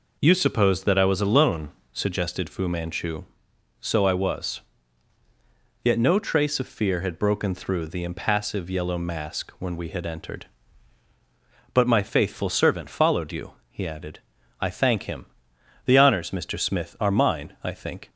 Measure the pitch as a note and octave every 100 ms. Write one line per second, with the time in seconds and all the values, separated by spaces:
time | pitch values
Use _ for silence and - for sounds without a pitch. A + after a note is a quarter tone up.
0 | _ _ D3+ F3+ - - G2 F2+ - F#2+
1 | F#2+ F#2+ G2+ B2 D3 E2 D2+ - _ -
2 | G#2 F2+ F2 - E2 - F#2 E2+ E2 -
3 | E2+ D#2+ - _ _ _ _ _ - A2
4 | G2 F#2 F#2+ D#2 - - _ _ _ _
5 | _ _ _ _ _ _ _ _ A#2+ A2+
6 | B2 F#3 - D3+ D3 - B2+ - G2+ F2
7 | F#2 D#2+ G#2 G2+ G2+ F#2 - F#2 D#2+ F2+
8 | F2 F2 - G#2 - G#2 F2 F#2 F2 F2
9 | E2+ E2 D2+ - - - F2+ E2+ E2 F#2
10 | E2+ E2 - E2 - _ _ - _ _
11 | _ _ _ _ _ _ _ - B2 A2+
12 | G2+ C3+ G2+ - F#2+ - D#3+ F2+ - -
13 | D#3+ A2+ D#2 D#2+ G1+ _ _ - F2 D#2+
14 | E2 - _ _ _ _ F#2+ - C3 A2
15 | - D2 - _ _ _ _ _ - C3
16 | C#3 F#2+ E2 F#2 - - - F2+ E2 -
17 | G#2 G2+ C3+ D#2 E2+ - F#2+ F2+ E2 F#2
18 | -